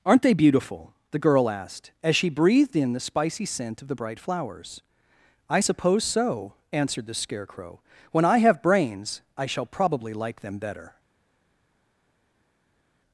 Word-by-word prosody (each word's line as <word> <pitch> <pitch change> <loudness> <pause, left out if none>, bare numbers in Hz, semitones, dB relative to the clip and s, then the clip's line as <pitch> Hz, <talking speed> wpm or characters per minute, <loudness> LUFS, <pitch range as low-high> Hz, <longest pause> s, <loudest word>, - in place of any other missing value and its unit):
"Aren't 260 0 +7
they 260 -4 +6
beautiful?" 150 - +2 0.2
the 150 - -3
girl 140 -6 +4
asked, 95 -4 -10
as 160 -1 +2
she 180 - +3
breathed 185 - +4
in 135 -6 +1
the 125 - -4
spicy 155 - -3
scent 115 - -6
of 140 - -17
the 140 - -5
bright 110 -2 -9
flowers. 180 -5 -8 0.7
"I 175 +5 +3
suppose 190 +1 +2
so," 220 - -1 0.2
answered 140 -5 -2
the 115 - -11
Scarecrow. 100 -3 -8 0.3
"When 165 0 +3
I 245 +8 +6
have 225 -2 +5
brains, 135 - +1
I 135 - -4
shall 125 - -4
probably 130 - -2
like 115 +1 -8
them 100 -2 -10
better." 105 -2 -11
145 Hz, 150 wpm, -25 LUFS, 115-180 Hz, 0.7 s, Aren't